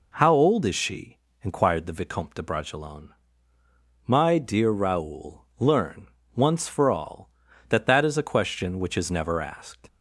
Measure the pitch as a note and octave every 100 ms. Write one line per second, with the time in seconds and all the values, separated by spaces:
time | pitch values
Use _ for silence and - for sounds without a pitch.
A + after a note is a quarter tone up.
0 | _ - D#3 D3+ E3 A3+ A2+ - - G2
1 | - _ _ _ - - F#2 E2 E2+ E2
2 | F2+ - D#2+ - D#2+ D#2 D2+ D2+ D2+ D2
3 | D2+ _ _ _ _ _ _ _ _ _
4 | - C3 E3 E3+ B2+ G2+ A2+ G2+ F#2+ F2+
5 | D#2 D2 D2+ - _ _ A#2+ D3 D#2 -
6 | - _ _ - C#3+ E3 - - C#3 F2+
7 | D2+ - - _ _ _ _ A2+ - C3+
8 | D3+ D3 - A#2 F#2+ - F#2+ F#2 F2+ -
9 | E2+ F2 D#2+ E2 D2 - - - - _